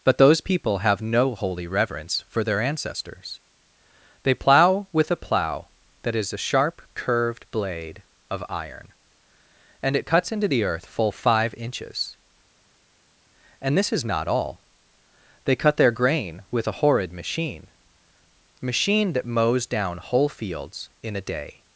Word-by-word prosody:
But 130 - +4
those 150 +3 +8
people 175 - 0
have 100 0 +2
no 120 +3 +2
holy 90 -3 -4
reverence 85 -1 -1
for 115 - -1
their 105 -1 0
ancestors. 140 +5 -5 0.8
They 135 - +4
plow 175 +10 +6
with 155 0 +2
a - - +4
plow - - -2 0.4
that 115 -1 -2
is 105 -2 -2
a - - -5
sharp, 145 +4 +1
curved 120 -1 -1
blade 85 -7 -5 0.3
of - - -5
iron, - - -8 0.9
and 135 +1 +2
it - - -4
cuts 165 +7 +3
into 210 -2 0
the 125 - +2
earth 85 -4 -3
full 110 -2 -1
five 110 +1 +2
inches. 120 +2 -6 1.4
And 135 +4 0
this 200 - +2
is 125 - 0
not 105 - -2
all. - - -1 0.8
They 130 - +3
cut 150 -1 +3
their 120 - +6
grain 120 - 0
with 115 -2 -1
a - - -5
horrid 120 - +3
machine 155 - -5 0.9
machine 200 - +2
that 125 -3 -2
mows 120 +1 +2
down 90 -5 -2
whole 130 +8 +2
fields 105 - -8
in 110 -2 -6
a 100 - -3
day. 95 - -8
120 Hz, 150 wpm, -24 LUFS, 105-145 Hz, 1.4 s, those